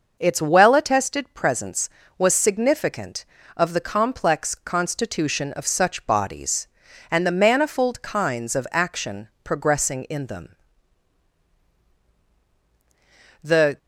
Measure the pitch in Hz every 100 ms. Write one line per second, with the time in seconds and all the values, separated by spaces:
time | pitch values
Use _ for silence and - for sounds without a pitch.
0 | _ _ 180 - 156 180 214 277 311 262
1 | - 285 262 - 160 123 98 87 - _
2 | _ _ 185 - 220 196 240 302 156 -
3 | 95 - - _ - - 170 170 - 208
4 | 233 - 175 156 - - - 175 175 -
5 | 226 - 151 - 139 - - - 180 -
6 | - 104 98 73 69 - - _ _ -
7 | - 165 175 175 208 262 302 - 254 240
8 | - 208 175 120 117 139 123 165 175 -
9 | - 101 110 _ - 151 151 147 - 131
10 | - 147 131 95 80 _ _ _ _ _
11 | _ _ _ _ _ _ _ _ _ _
12 | _ _ _ _ _ _ _ _ _ _
13 | _ _ _ _ 147 160 151 135